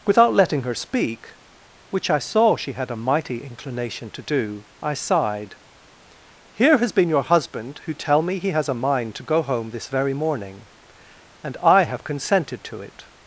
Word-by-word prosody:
Without 230 +3 +7
letting 165 -8 +3
her 125 -1 -3
speak, 115 - -4 0.6
which 190 -1 -2
I 150 - +4
saw 220 - +4
she 135 - -6
had 130 0 -6
a 120 - -5
mighty 130 +3 -1
inclination 120 -2 -8
to - - -11
do, 105 -8 -3 0.2
I 150 - -2
sighed, 105 -6 -1 1.0
"Here 300 +7 +6
has 240 -2 -1
been 175 - +4
your 145 -3 +2
husband, 145 -4 0
who 160 - -4
tell 150 0 +2
me 185 +3 -3
he 195 +1 -2
has 155 -3 -1
a - - +1
mind 120 -3 -2
to - - -9
go 160 +1 +2
home 120 -6 -4
this 115 - -8
very 135 +1 -1
morning, 135 -11 -5 0.7
and - - -8
I - - +8
have - - -7
consented 150 +4 -1
to - - -10
it." - - -16
140 Hz, 180 wpm, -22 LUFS, 120-165 Hz, 1.0 s, I